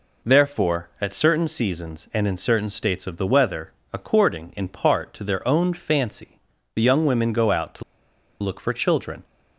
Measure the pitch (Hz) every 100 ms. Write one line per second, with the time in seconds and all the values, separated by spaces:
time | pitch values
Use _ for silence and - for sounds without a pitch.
0 | _ _ 113 135 139 - 90 85 - _
1 | 98 - 160 160 165 - 107 82 82 78
2 | - 110 104 92 - 113 104 - 104 92
3 | - 85 95 135 113 85 80 _ _ -
4 | - 214 180 85 80 - 92 - 160 98
5 | - - 101 95 123 156 180 175 - 151
6 | 120 - - _ _ _ _ - 117 139
7 | 156 123 117 113 113 85 80 - - _
8 | _ _ _ _ 98 - - 117 - 156
9 | - 78 - _ _